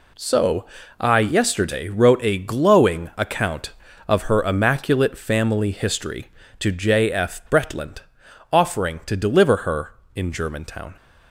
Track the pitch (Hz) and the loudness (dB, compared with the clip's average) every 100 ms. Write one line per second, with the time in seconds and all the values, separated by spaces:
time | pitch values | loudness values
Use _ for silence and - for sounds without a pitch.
0 | _ - - - - 80 - - - _ | _ -14 -2 0 0 -2 -8 -20 -20 _
1 | 120 113 107 180 240 - 85 69 85 101 | 0 2 2 0 0 -2 -4 -4 -8 4
2 | 120 127 113 98 98 117 175 208 107 82 | 4 6 0 -2 -4 0 6 6 6 2
3 | 85 - 107 - 101 78 - - - - | -10 -8 -8 -4 -4 -4 -12 -18 -20 -18
4 | - 104 - 110 98 95 110 139 - 135 | -2 -2 2 0 2 2 2 0 0 2
5 | 135 - - 110 113 107 104 95 107 - | 0 -2 -2 0 0 0 -2 -4 -4 -4
6 | - 62 - - - - 107 90 104 107 | -8 -12 -14 -20 -20 -4 -4 -2 0 2
7 | 110 92 90 - - 151 - - 76 - | 2 -2 -4 -8 -2 0 0 -10 -10 -14
8 | _ _ - - - 160 170 - 87 80 | _ _ -20 -20 0 0 2 -2 -4 -6
9 | - 101 104 151 180 101 - 78 76 - | -6 -4 2 4 4 2 0 -4 -6 -16
10 | _ - 90 82 80 76 - - - 92 | _ -8 -6 -6 -8 -8 -12 -14 -16 -18
11 | _ _ _ | _ _ _